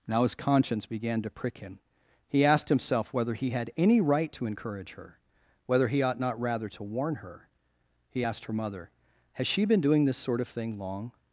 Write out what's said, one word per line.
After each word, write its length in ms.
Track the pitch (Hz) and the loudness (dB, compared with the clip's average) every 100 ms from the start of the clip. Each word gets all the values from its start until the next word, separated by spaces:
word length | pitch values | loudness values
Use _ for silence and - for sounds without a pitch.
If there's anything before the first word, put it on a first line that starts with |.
| - | 0
Now 160 | 113 | 2
his 120 | 123 | 2
conscience 500 | - - 139 - 110 | 0 2 4 4 -2
began 360 | - 110 117 113 | -4 -6 -2 -2
to 80 | 107 | -4
prick 300 | - 123 - | -6 -8 -8
him. 200 | 98 95 _ _ _ _ _ | -16 -16 _ _ _ _ _
He 180 | 139 | 4
asked 240 | 143 151 - | 6 4 4
himself 440 | 135 - 123 - | 2 2 -2 0
whether 200 | 127 117 | -2 -2
he 180 | 110 131 | -2 -4
had 200 | 123 117 - | -4 -4 2
any 220 | 190 240 | 4 4
right 300 | 156 143 160 | 4 2 0
to 120 | - | -4
encourage 460 | 117 104 117 101 92 | -6 -6 -8 -10 -12
her, 280 | - - _ _ _ _ _ | -16 -18 _ _ _ _ _
whether 220 | - 127 123 | 0 2 4
he 140 | 143 | 2
ought 180 | 131 120 | 0 0
not 200 | 127 117 | -4 -2
rather 300 | 120 117 107 | -2 -2 -6
to 140 | - | -8
warn 320 | 104 113 151 | -8 -4 -4
her. 340 | 127 92 87 _ _ _ _ _ _ _ | -4 -8 -16 _ _ _ _ _ _ _
He 160 | 127 | -4
asked 220 | 117 107 | -4 -4
her 80 | - | -4
mother: 380 | 110 110 98 85 _ _ _ _ | -4 -4 -8 -12 _ _ _ _
"Has 140 | - 127 | -6 -2
she 180 | - | 0
been 160 | 208 214 | 2 4
doing 240 | 143 151 | 6 4
this 120 | 139 127 | 4 2
sort 240 | - 120 | -2 -2
of 60 | 120 | -2
thing 320 | - 113 104 | -6 -6 -6
long?" 320 | 95 98 117 _ _ | -8 -8 -10 _ _